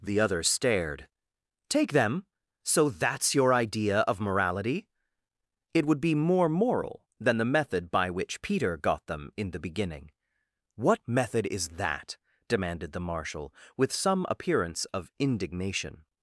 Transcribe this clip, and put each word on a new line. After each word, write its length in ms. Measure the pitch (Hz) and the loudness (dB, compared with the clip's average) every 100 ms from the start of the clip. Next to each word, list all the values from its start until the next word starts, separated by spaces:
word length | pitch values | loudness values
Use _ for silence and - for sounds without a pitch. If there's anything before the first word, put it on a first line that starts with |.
The 160 | 101 101 | 0 2
other 220 | 107 90 | 2 2
stared. 680 | 80 - 131 101 80 69 - _ _ _ _ _ _ | 0 2 2 2 -2 -8 -14 _ _ _ _ _ _
"Take 220 | 294 311 | -2 2
them! 340 | 143 107 160 - _ _ _ | 2 2 -2 -8 _ _ _
So 260 | - - 151 | 0 2 2
that's 460 | 87 123 143 - | 0 -4 0 0
your 180 | 139 127 | 4 4
idea 460 | 123 117 110 107 101 | 4 2 0 2 2
of 180 | - 101 | 2 0
morality!" 680 | 104 98 92 92 107 170 - _ _ _ _ _ _ _ _ | 0 2 0 0 -2 -4 -6 _ _ _ _ _ _ _ _
"It 100 | 165 | 0
would 160 | 151 151 | 2 2
be 160 | 165 | 2
more 320 | 151 160 185 170 | 2 4 4 4
moral 580 | 165 240 135 - - _ _ | 2 2 0 -2 -10 _ _
than 180 | 120 113 | 2 2
the 160 | 117 | 2
method 380 | 151 143 90 87 | 2 2 -2 0
by 180 | 98 90 | 0 0
which 320 | 90 - - | -2 -6 -8
Peter 360 | - 202 107 80 | -4 -2 0 0
got 300 | 98 82 - | 0 -2 -4
them 260 | 78 71 | -10 -8
in 160 | - 101 | -8 -6
the 80 | 82 | -6
beginning." 520 | 87 82 95 76 76 _ _ _ _ _ _ - | -6 -4 -4 -6 -16 _ _ _ _ _ _ -2
"What 280 | 135 226 | 0 0
method 420 | - 123 120 117 101 | 0 0 0 -2 -2
is 280 | 98 85 85 | -4 -6 -4
that?" 340 | 90 71 - - _ _ _ | -4 -4 -10 -18 _ _ _
demanded 460 | 113 90 85 82 | -2 0 -4 -8
the 80 | 87 | -6
marshal, 520 | 87 82 78 78 71 - - | -4 -4 -6 -10 -12 -16 -16
with 160 | - 131 | -2 0
some 340 | - 196 185 185 | 2 0 0 0
appearance 560 | - - 143 85 85 - | -4 0 0 0 -6 -6
of 180 | 98 82 _ | -8 -10 _
indignation. 840 | 139 113 87 87 95 92 - 78 _ _ | -2 0 -4 -4 -4 -6 -8 -14 _ _